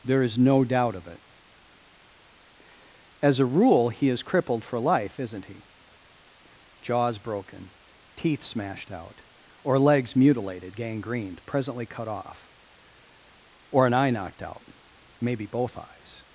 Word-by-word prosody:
"There 130 +1 +2
is 120 -3 -1
no 135 +1 +6
doubt 125 -3 +1
of 90 -2 -14
it." 85 - -17 2.0
"As 145 -2 +4
a 135 - +5
rule 130 - +5
he 135 +4 0
is 125 -2 -2
crippled 130 -11 -1
for 120 +1 -6
life, 100 0 0
isn't 110 -7 -8
he? - - -19 1.2
jaws 120 -2 -1
broken, 100 -2 -10 0.4
teeth 155 -4 -2
smashed 100 -4 -7
out? - - -15 0.4
or 130 - +3
legs 140 -3 +4
mutilated, 100 -8 +2
gangrened, 110 -4 -7
presently 135 -4 -4
cut 115 +1 -10
off? 110 - -11 1.2
or 130 0 +6
an 125 - +3
eye 135 +2 +4
knocked 95 -7 -5
out, - - -13 0.6
maybe 120 -3 -3
both 120 +2 -5
eyes?" - - -16
120 Hz, 130 wpm, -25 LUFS, 110-130 Hz, 2.0 s, no